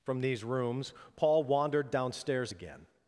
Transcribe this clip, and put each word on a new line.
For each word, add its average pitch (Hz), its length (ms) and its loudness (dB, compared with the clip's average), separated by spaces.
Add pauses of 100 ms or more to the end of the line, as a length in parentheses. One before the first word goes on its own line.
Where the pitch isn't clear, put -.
From 127 180 -2
these 127 220 -2
rooms 127 500 -4 (220)
Paul 156 280 4
wandered 143 480 2
downstairs 127 600 -2
again. 87 360 -14 (200)